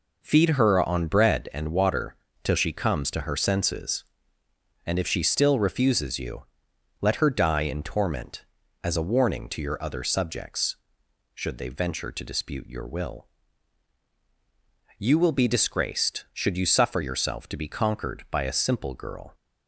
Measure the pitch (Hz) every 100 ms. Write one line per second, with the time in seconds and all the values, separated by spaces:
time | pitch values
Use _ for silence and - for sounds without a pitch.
0 | _ _ - 151 165 135 110 95 73 87
1 | 82 98 110 67 - 76 78 85 95 67
2 | 53 - _ _ - 87 85 - 113 85
3 | 71 - 80 73 - 98 95 - - -
4 | _ _ _ _ _ _ _ _ - 87
5 | 90 - - - 143 135 98 - 131 123
6 | 67 - 62 52 - _ _ _ _ _
7 | 101 - 151 117 85 76 76 73 - 104
8 | 95 65 58 - _ _ _ _ 90 80
9 | 82 123 120 62 57 - 71 - 80 65
10 | - - 85 58 50 - - - _ _
11 | _ _ _ - 80 60 64 65 87 -
12 | 60 - - - - 67 60 62 58 82
13 | 76 57 - _ _ _ _ _ _ _
14 | _ _ _ _ _ _ _ _ _ _
15 | 107 156 170 147 123 113 - 90 60 -
16 | - - - - - 90 90 - 120 90
17 | 69 64 - 57 - 73 76 - 107 107
18 | 69 52 - 76 67 - - 127 71 64
19 | 53 50 50 _ _ _